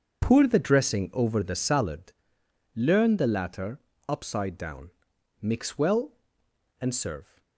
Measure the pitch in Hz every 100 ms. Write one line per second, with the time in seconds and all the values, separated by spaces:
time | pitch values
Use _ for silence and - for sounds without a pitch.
0 | _ _ - 269 277 220 - 139 - 104
1 | 92 117 117 110 95 - - 147 98 73
2 | - _ _ _ _ _ _ 113 131 196
3 | 226 208 131 101 90 - 95 139 _ _
4 | - 147 - 110 98 87 82 69 80 _
5 | _ _ _ _ 101 113 - - 156 220
6 | 285 _ _ _ _ _ _ _ 127 123
7 | 92 73 - _ _